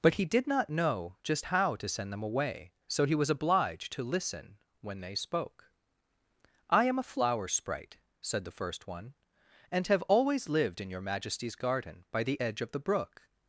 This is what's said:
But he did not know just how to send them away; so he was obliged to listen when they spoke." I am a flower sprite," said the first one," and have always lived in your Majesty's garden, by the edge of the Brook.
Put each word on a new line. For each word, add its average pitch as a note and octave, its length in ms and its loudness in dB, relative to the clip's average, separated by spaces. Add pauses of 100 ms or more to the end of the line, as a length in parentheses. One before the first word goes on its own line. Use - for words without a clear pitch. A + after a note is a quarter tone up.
But E3 140 6
he G3 100 2
did A#3 220 2
not C#4 240 2
know C3 540 0
just - 220 0
how F3+ 320 2
to G2+ 120 -6
send G2+ 240 -4
them G#2 100 -6
away; A2+ 480 -2 (160)
so C#3+ 200 2
he D#3 80 2
was D3+ 160 2
obliged D3+ 640 2
to C3+ 100 -6
listen A#2+ 560 -4 (240)
when G2 180 -8
they F#2 140 -8
spoke." - 560 -6 (1000)
I G#3 160 6
am B3+ 140 2
a B3+ 100 -6
flower A#2+ 400 0
sprite," - 480 -4 (240)
said G2+ 240 -4
the F2+ 140 -10
first F2 280 -6
one," F#2+ 280 -10 (560)
and F3+ 160 0
have G3 160 4
always C4 460 4
lived C#3 320 0
in F#2+ 100 -6
your F#2 100 -6
Majesty's G2 540 -4
garden, B2 560 -4
by A2+ 120 0
the C3 180 0
edge A2+ 200 -2
of A#2 120 -4
the C#3+ 80 -4
Brook. - 480 -4 (200)